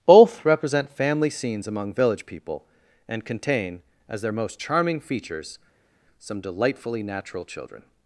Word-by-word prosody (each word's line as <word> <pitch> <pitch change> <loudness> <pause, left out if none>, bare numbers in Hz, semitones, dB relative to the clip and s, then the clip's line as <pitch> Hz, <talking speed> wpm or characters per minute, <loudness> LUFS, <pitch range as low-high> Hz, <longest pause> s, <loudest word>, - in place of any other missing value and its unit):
Both 220 +1 +11
represent 145 -3 +2
family 150 +2 +2
scenes 120 -9 -6
among 100 -1 -6
village 120 -6 +1
people, - - -11 0.4
and 115 -1 -7
contain, 110 -7 -3 0.3
as 110 -2 -7
their 115 -1 -2
most 110 -1 -5
charming 165 0 0
features, 110 - -7 0.6
some 105 -2 -9
delightfully 115 +4 -2
natural 100 -1 -8
children. - - -14
115 Hz, 135 wpm, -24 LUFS, 105-145 Hz, 0.6 s, Both